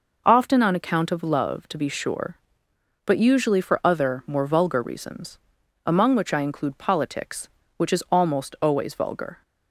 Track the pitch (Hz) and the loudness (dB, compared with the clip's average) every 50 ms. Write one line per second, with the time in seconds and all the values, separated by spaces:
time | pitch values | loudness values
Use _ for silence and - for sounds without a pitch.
0 | _ _ _ _ _ - 226 247 247 - 277 254 233 202 180 175 - - 175 160 | _ _ _ _ _ 6 6 6 6 4 2 2 4 2 0 -2 -2 0 0 0
1 | 165 - 180 170 170 160 151 135 113 73 65 - - _ - 151 147 143 - - | 0 0 -2 -4 -2 0 0 0 0 -2 -4 -8 -10 _ -8 -6 -6 -6 -6 -4
2 | - 131 95 - - - - _ _ _ _ _ _ _ _ _ _ _ _ _ | -4 -4 -4 -4 -6 -8 -10 _ _ _ _ _ _ _ _ _ _ _ _ _
3 | _ - 170 - 220 247 269 262 233 240 202 190 180 - 175 - - 170 180 156 | _ 0 2 4 4 4 4 4 2 2 0 0 2 0 -2 2 4 2 2 2
4 | 139 131 127 127 - - 143 139 139 143 156 160 180 175 - 127 117 - 64 - | 0 -2 -2 -4 -8 -4 -4 -2 0 2 2 2 2 2 0 -2 -4 -4 -10 -10
5 | - - - - 170 - - _ _ _ _ _ _ _ _ _ _ - 170 185 | -12 -12 -12 -14 -16 -16 -18 _ _ _ _ _ _ _ _ _ _ 0 2 4
6 | 214 262 269 226 180 - - 147 143 147 143 - - 143 135 _ - - 196 165 | 4 4 2 0 0 -2 -2 -2 -2 -4 -6 -6 -6 -8 -8 _ -2 -2 0 0
7 | 127 - - - - _ - - - _ _ _ _ _ _ _ 170 - 190 175 | -2 -4 -6 -10 -10 _ -12 -14 -14 _ _ _ _ _ _ _ -2 -2 -2 -4
8 | - _ 180 180 180 165 143 135 - - - _ - 151 143 139 - 147 - - | 0 _ 2 2 2 2 0 -2 -4 -8 -6 _ 0 0 0 0 -4 -6 -6 -6
9 | - - - - - - - _ _ _ _ _ _ _ | -6 -6 -4 -8 -10 -12 -14 _ _ _ _ _ _ _